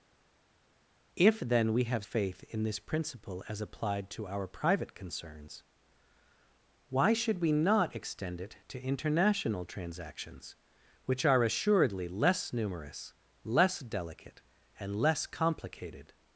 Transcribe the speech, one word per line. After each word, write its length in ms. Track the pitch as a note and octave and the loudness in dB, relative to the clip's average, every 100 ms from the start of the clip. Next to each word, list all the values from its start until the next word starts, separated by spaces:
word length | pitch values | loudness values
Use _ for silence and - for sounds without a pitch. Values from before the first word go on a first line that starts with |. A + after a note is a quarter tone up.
| _ _ _ _ _ _ _ _ _ _ _ - | _ _ _ _ _ _ _ _ _ _ _ 6
If 260 | F#3+ A3 | 6 6
then 320 | A#2+ A#2+ A2 | 2 4 4
we 100 | A2+ A#2 | 2 2
have 200 | A#2+ | -2
faith 420 | - A2+ G2 - - | 0 0 0 -2 -6
in 120 | A2 | -2
this 160 | A2 G#2 | -2 -4
principle 640 | - D#3+ D#3+ G#2+ - F#2 - | -4 -4 -4 -8 -8 -8 -6
as 120 | G#2 | -6
applied 500 | G#2 - G#2+ G2+ G2 | -6 -4 -2 -2 -4
to 160 | - F#2+ | -8 -6
our 200 | G2+ F#2+ | -4 -4
private 480 | - D3+ F#3+ A#2 | -2 0 0 -2
concerns, 680 | - F2+ - D#2+ D#2 D2 - _ _ _ _ _ _ _ _ _ _ _ _ _ | -8 -10 -10 -10 -14 -14 -16 _ _ _ _ _ _ _ _ _ _ _ _ _
why 240 | C3 E3+ | 2 4
should 280 | A#3 - F3+ | 4 0 2
we 100 | E3 | 2
not 440 | D3+ E3+ G#3+ F3+ | 4 4 4 2
extend 460 | G#2+ - - F#2 F2 | -2 -8 -6 -6 -4
it 160 | G2 - _ | -8 -12 _
to 140 | B2+ | -6
international 840 | B2+ C3+ D#3 D#3 G3+ G3+ A#2+ F#2+ | -2 -2 0 2 2 2 0 -2
transactions, 880 | F2+ - F2 E2+ D#2 - - - - - _ _ _ _ | -4 -6 -6 -6 -10 -10 -14 -14 -18 -20 _ _ _ _
which 200 | - C3 | -4 2
are 180 | D#3 C3 | 4 6
assuredly 640 | A#2 - G#3 G3+ C3 F#2+ F2 | 4 2 4 6 4 2 -4
less 460 | F#2 D3+ F#3 - | 2 2 2 -2
numerous, 640 | A#2+ G#2+ F2 D2 - - _ _ _ | -2 -2 -2 -8 -12 -16 _ _ _
less 360 | G#2+ B2 F3+ - | -2 2 2 0
delicate, 640 | A#2+ G2+ E2+ D#2 - - _ _ _ - | -6 -6 -6 -10 -18 -20 _ _ _ -10
and 160 | G2 | -4
less 320 | G2+ C#3+ D3+ - | 0 2 0 -6
complicated? 880 | - E3 D#3 - - A#2+ D2 C#2+ _ _ | 0 0 0 -8 -10 -12 -12 -18 _ _